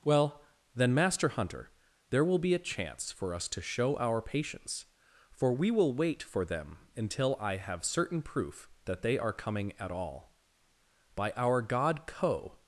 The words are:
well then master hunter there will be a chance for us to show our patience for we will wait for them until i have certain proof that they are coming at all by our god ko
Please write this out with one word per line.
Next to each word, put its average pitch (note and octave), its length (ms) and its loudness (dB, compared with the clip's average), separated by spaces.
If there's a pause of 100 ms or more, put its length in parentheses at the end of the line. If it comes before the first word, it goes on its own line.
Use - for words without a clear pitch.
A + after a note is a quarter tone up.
well D3 400 4 (300)
then B2 200 4
master E3+ 360 4
hunter D#2+ 420 -4 (380)
there C#3 160 4
will F3+ 140 4
be F3+ 140 2
a F3 60 2
chance F2 520 -6
for F2+ 220 -4
us F2 160 -6
to - 120 -6
show B2+ 360 0
our A2+ 240 0
patience - 640 -6 (460)
for B2+ 220 2
we E3+ 180 2
will F#3+ 220 4
wait D#3 280 0
for - 240 -2
them D#2 500 -8
until C3 440 0
i G2 180 -2
have F#2 280 -6
certain E3+ 360 0
proof - 480 -4 (160)
that F#2 180 -4
they A#2+ 140 2
are G#2+ 160 0
coming G#2 440 -4
at F#2 140 -6
all E2+ 520 -8 (720)
by G#2 200 -2
our B2 260 2
god C#3+ 460 0
ko - 500 -2 (100)